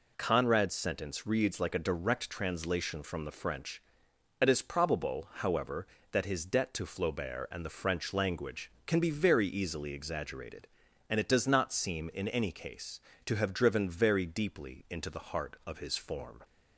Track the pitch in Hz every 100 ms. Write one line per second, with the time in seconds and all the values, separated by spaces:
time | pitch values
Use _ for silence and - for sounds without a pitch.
0 | _ - - 117 123 110 98 - 90 78
1 | 76 - 104 110 104 - 87 90 80 85
2 | 95 123 - - 95 85 80 87 - 78
3 | 71 82 73 - 87 69 - - _ _
4 | _ _ _ _ 131 127 - 175 170 104
5 | 76 67 - - 98 82 64 76 - -
6 | _ 104 95 92 90 127 - - 82 -
7 | 85 73 67 62 69 87 80 - 95 90
8 | - 95 95 85 71 69 - - - 170
9 | 165 147 180 135 98 101 90 78 73 71
10 | 69 78 76 67 60 53 - _ _ _
11 | _ 107 104 127 127 135 - - - 82
12 | 80 - 101 123 101 - - 60 - -
13 | - - - 104 104 95 120 104 98 85
14 | 113 101 85 95 104 - 69 65 - 87
15 | 85 82 - 85 71 - - 78 - -
16 | - 73 60 110 - _ _